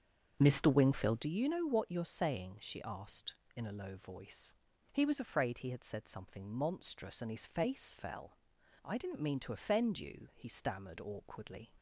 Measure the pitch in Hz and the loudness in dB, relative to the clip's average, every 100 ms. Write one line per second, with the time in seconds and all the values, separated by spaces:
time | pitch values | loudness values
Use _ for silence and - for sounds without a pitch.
0 | _ _ _ _ 143 - 160 135 135 139 | _ _ _ _ 10 10 10 8 6 6
1 | 107 113 151 180 269 339 320 226 - 175 | 2 2 0 0 0 0 2 0 0 -2
2 | 165 - 165 110 92 - - - - 92 | -2 0 0 0 -6 -12 -10 -8 -8 -8
3 | 101 - - - _ - 113 101 98 92 | -4 -4 -4 -14 _ -8 -6 -6 -8 -10
4 | - 92 101 - - - _ _ _ - | -12 -12 -6 -6 -6 -12 _ _ _ 0
5 | 285 294 233 156 123 120 127 123 - 107 | 2 0 0 0 0 -2 -6 -6 -6 -6
6 | - 101 92 98 98 120 151 185 - - | -6 -8 -8 -12 -6 -2 -2 -2 -4 -6
7 | - - 117 113 - - 226 269 - - | -4 -6 -6 -6 -4 0 -2 -2 -8 -8
8 | - - - _ _ _ _ - 135 226 | -10 -10 -14 _ _ _ _ -20 -8 -6
9 | 359 339 147 135 - 110 - 214 240 185 | -6 -4 -2 -2 -4 -8 2 2 2 -2
10 | 71 - - - - - - 98 95 - | -8 -12 -18 -14 -4 -2 -2 -6 -10 -10
11 | 208 202 - - - 190 226 - | -8 -8 -10 -14 -12 -12 -14 -20